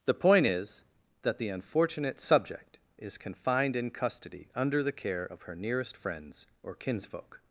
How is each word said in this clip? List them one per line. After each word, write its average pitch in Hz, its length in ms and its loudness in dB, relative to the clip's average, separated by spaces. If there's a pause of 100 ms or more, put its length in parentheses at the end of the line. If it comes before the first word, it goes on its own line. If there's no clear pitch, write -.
The 131 80 4
point 185 320 6
is, 95 380 -2 (380)
that 113 160 0
the 110 120 -2
unfortunate 147 680 0
subject - 640 2 (180)
is 104 200 -10
confined 127 580 0
in 120 140 -2
custody - 680 -6
under 139 260 2
the 139 120 0
care 90 320 -4
of - 200 -12
her 87 120 -10
nearest 120 420 -4
friends 78 480 -10 (180)
or 95 120 -12
kinsfolk." - 640 -6 (100)